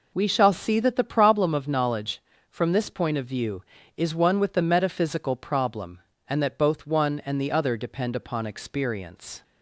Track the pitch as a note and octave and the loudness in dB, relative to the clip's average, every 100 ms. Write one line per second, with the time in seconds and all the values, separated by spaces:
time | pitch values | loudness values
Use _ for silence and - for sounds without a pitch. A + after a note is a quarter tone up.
0 | _ F3+ G3+ - G3+ F3+ - A3 B3 B3 | _ -2 0 4 4 4 0 2 2 0
1 | A#3 - G#3+ G#3 F3 D3 C3+ C#3 B2 A2+ | 0 4 6 6 2 0 -2 0 0 -2
2 | G#2+ - _ _ _ - E3+ F#3 G#3+ - | -4 -10 _ _ _ -2 0 0 -2 -4
3 | E3 D3 B2 C3 A2 F#2+ _ - - - | -2 -2 -4 -4 -4 -4 _ -20 -20 -4
4 | E3 E3 E3+ G3 G3 - E3 F3 F3+ - | -4 2 2 2 0 0 2 2 0 -2
5 | E3 - C3+ B2+ - C#3 B2+ G#2+ F2 F2 | -2 -2 -4 -6 -2 -2 -2 -4 -12 -14
6 | _ _ _ D3 C#3 - D3+ D#3 D3+ D#3 | _ _ _ -2 -2 2 0 0 -2 0
7 | D3 D3 - C#3 C#3 D#3 C#3+ A#2 A#2+ - | 0 -2 -4 -4 -2 0 0 -2 -6 -6
8 | B2 A#2+ - A#2 A2 - - C#3+ C3 G#2+ | -4 -4 -6 -6 -6 -10 -8 -4 -4 -4
9 | F2 F2+ - - _ _ | -10 -16 -18 -18 _ _